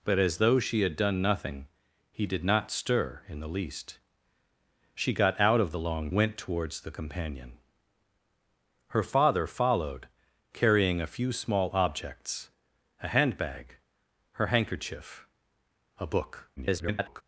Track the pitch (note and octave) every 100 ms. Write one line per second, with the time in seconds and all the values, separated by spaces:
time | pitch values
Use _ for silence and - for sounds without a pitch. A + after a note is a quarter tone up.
0 | - F#2+ F#2 E2 A2 C3 - A2 F#2+ D#2
1 | G2+ F#2+ F#2+ G2 - C#2 C#2 _ _ _
2 | _ - G2 F#2 F#2 G#2+ F#2 - - B2
3 | C#2 C2 - D2+ D#2 F#2 F2 - - -
4 | _ _ _ _ _ _ _ _ _ -
5 | - A2 G2 F#2 G#2 A#2 F2+ E2 E2 D#2+
6 | D2+ F#2+ A2 G#2+ - F2 D#2+ - D#2+ E2
7 | D#2 F2 D#2+ C2+ B1 B1 _ _ _ _
8 | _ _ _ _ _ _ _ _ _ A2+
9 | F#2+ C3+ D3 F#2 D#2+ - B2 G#2+ D2 C2
10 | - _ _ _ _ - A#2 G#2 F#2 F2
11 | D#2+ - B2+ A#2 - G2+ F#2 F#2+ F2+ D2+
12 | D2 - - - - _ _ _ _ _
13 | F2 A2+ C#3+ - D2+ C2+ - - _ _
14 | _ _ _ - G#2 A#2+ G#2 E2 - D2
15 | - - _ _ _ _ _ _ _ -
16 | E2+ G2 - - - - C2 F2 E2 G#2
17 | G2 -